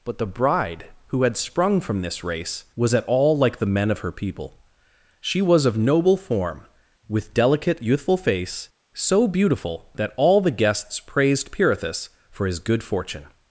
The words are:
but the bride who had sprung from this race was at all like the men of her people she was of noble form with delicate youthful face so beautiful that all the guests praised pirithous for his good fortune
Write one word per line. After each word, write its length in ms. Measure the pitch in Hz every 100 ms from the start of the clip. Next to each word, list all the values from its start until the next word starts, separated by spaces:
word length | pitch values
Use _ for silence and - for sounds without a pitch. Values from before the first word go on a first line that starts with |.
but 140 | - 110
the 80 |
bride 640 | 107 90 131 175 98 82 - - _
who 160 | 131
had 140 | 127 110
sprung 440 | - - 185 196
from 200 | - 101
this 220 | 87 -
race 420 | 85 82 - - -
was 180 | - 117
at 120 | 131
all 320 | - 127 147 151
like 200 | 127 -
the 80 |
men 260 | 101 98 104
of 80 | 104
her 120 | 90
people 480 | - 98 - 76 - _ _ _ _ _ _
she 220 | - 180
was 240 | 190 170
of 120 | 135 110
noble 400 | 113 160 180 190
form 480 | - 107 87 71 - _ _ _ -
with 260 | 107 -
delicate 500 | - 123 127 - 165
youthful 340 | 113 139 - 185
face 520 | 135 92 90 - - _ _
so 340 | - - 190 240
beautiful 640 | 180 196 131 92 82 -
that 180 | - 107 -
all 240 | 156 202
the 100 | 185
guests 480 | 110 107 104 - -
praised 520 | - - 139 139 -
pirithous 580 | - 175 101 82 - - _ _
for 160 | - 98
his 120 | 85
good 240 | - 113
fortune 420 | - 98 - 78 73 _ _